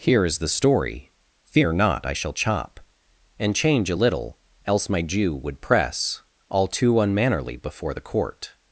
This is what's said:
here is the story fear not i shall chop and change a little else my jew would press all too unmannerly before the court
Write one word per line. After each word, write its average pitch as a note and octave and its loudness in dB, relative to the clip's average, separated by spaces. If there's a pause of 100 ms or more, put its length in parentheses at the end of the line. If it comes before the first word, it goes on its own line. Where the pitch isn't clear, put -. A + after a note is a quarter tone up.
here A2+ 4
is E2 -2
the E2 -2
story D2 0 (320)
fear C#3+ 2
not F2 0
i C#2 -4
shall C#2+ -6
chop - -4 (580)
and G#2 -2
change C#3 2
a F#2 -2
little E2+ -2 (280)
else G2+ 0
my F2+ 0
jew F2 0
would C#2 -8
press - 0 (260)
all F#2+ 0
too A#2 2
unmannerly G2 0
before - -8
the - -8
court - -6 (180)